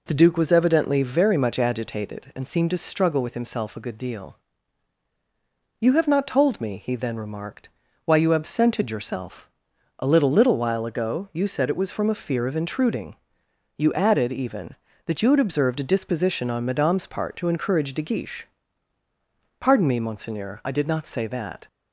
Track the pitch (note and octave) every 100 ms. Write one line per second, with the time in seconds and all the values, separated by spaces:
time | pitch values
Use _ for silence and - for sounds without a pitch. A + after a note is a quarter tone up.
0 | - C#3+ E3+ E3+ D#3+ E3+ E3 D#3 - C#3
1 | B2+ C#3 G#3 E3+ B2 A#2 A#2+ A2 A2+ G#2+
2 | G#2 - - - C3 E3+ E3 F3 - -
3 | F#3 C#3+ B2 A#2+ A#2+ B2 G#2+ A#2 A#2 A2+
4 | B2+ A2 D#2+ - _ _ _ _ _ _
5 | _ _ _ _ _ _ _ _ A#3 C#4+
6 | D#4+ C#4 C#4 C4 C#4+ A3 A2 F#2+ - B2
7 | A#2+ A2+ G#2+ G#2 G#2 - - _ _ _
8 | - D#3 D#3+ D#3+ D3+ - A#3 A3+ B2 G#2+
9 | - - F#3 - - _ _ _ _ -
10 | C3+ D#3+ C#3+ D#3+ B3+ B2+ A#2 A#2 A2+ A#2
11 | A2 C#3+ G3+ D#3 G3 - C3 D3 F#3+ -
12 | G#3 G#3+ - B2+ B2 D3+ E3+ - B3+ C3
13 | E2 - _ _ _ _ _ - D3+ -
14 | G3+ F#3+ B2 C3 B2 G#2 F2 - _ _
15 | - D#3+ A#3 C#4+ A3 D3+ B2+ B2+ C3+ F#3+
16 | - D#3+ F3+ - B2 A#2+ A#2+ C3 D3+ F#3
17 | - - E2+ - F3 E3 - F3 C#3 C3+
18 | D#3 G#3 - - - _ _ _ _ _
19 | _ _ _ _ _ _ B3+ C4+ D#3 A#2+
20 | A2+ A2 - G#2+ G2 G2+ C3+ C3+ D3 D#3+
21 | - - A2+ B2+ G2+ - - _ _